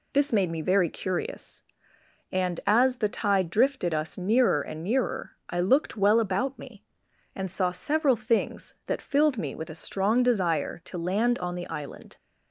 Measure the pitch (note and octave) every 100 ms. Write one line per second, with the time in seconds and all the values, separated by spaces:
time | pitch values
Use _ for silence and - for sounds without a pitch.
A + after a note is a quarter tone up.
0 | _ C#4 C#4+ G#3+ F3+ E3 D#3 G3 F3 -
1 | F#3+ F3+ - - - - _ _ _ _
2 | _ _ _ F#3+ F#3 E3+ - G#3+ C4 B3+
3 | G#3 - G#3 G3 E3+ G3 C4+ - F3 D#3
4 | D#3 - F3+ A#3+ A3+ D3 - D#3 E3+ B3+
5 | G3 - - _ - F3 F#3 C#4+ - A3
6 | G3+ A3+ G3+ F#3 C4+ - C#3+ - _ _
7 | _ _ _ - F#3+ - F3+ F3 - D#4
8 | D4+ A3 - A3+ - - - - - -
9 | - C#4 D4+ A#3+ D3+ - D#3+ E3+ - -
10 | G3 A#3+ B3 G#3+ F3 D#3 - - - F3
11 | E3+ G3 A#3+ A#3+ F3 F3 F3 D3+ C#3 -
12 | - - _ _ _